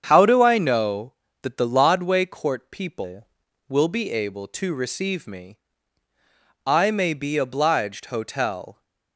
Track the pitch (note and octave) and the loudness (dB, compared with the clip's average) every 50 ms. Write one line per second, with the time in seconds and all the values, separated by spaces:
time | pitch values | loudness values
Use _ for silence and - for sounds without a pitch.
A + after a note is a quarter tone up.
0 | - - D3 E3+ G3 G3+ B3 B3+ A#3+ A#3+ A#3 A3+ F3 C#3 B2 A2+ A2 G#2 G2+ G2+ | 4 6 6 8 8 8 6 6 6 4 4 2 2 2 2 2 0 0 -2 -4
1 | A2 B2+ _ _ _ _ _ _ - B2+ A#2+ - B2 A#2+ B2 B2+ C#3 D#3 F3+ F#3 | -8 -12 _ _ _ _ _ _ -10 -10 -2 -2 -2 2 4 4 6 6 4 2
2 | F3+ F3 F#3 F#3 F#3 F#3 - - - D3 C3+ A#2+ _ _ - - F#3+ E3+ _ - | 0 -2 0 -2 -2 -4 -8 -6 -4 -4 -4 -4 _ _ -12 -10 -10 -10 _ -10
3 | G2 F2+ F2+ G2+ A2+ _ _ _ _ _ _ _ _ _ C3+ C#3 D#3 E3+ E3+ A#3 | -10 -10 -12 -18 -20 _ _ _ _ _ _ _ _ _ 0 2 2 2 0 -4
4 | A3 - A2+ A2+ G#2 G2+ F#2+ G2+ G2 - - - G3 F3+ D#3 B2+ B2+ A#2+ - - | -6 -4 -4 -4 -4 -4 -6 -10 -12 -12 -8 -6 -6 -6 -4 -4 -6 -6 -6 -6
5 | F#3+ G3 F#3+ E3 - A2+ G2 F#2 F2+ F#2 G#2 _ _ _ _ _ _ _ _ _ | -6 -6 -6 -6 -8 -12 -14 -14 -16 -18 -20 _ _ _ _ _ _ _ _ _
6 | _ _ _ _ _ _ _ _ _ _ _ _ _ C3 C#3+ E3 F#3+ G#3+ G#3+ G#3 | _ _ _ _ _ _ _ _ _ _ _ _ _ 0 2 2 2 2 0 0
7 | F#3 E3+ D#3 C3+ C#3+ C#3+ D3+ D3 C3+ B2+ B2 C#3 D3 D#3+ D#3+ C3 G#2+ G2+ G2+ - | -2 -2 -4 -6 -6 -4 -2 -2 -4 -4 -2 0 0 2 2 0 -2 -4 -8 -14
8 | - - B2+ A2+ A2 - - C#3 B2+ A2 G2 F#2 - - G#2+ _ _ _ _ _ | -12 -8 -6 -6 -6 -6 -4 -4 -4 -4 -4 -8 -12 -16 -20 _ _ _ _ _
9 | _ _ _ | _ _ _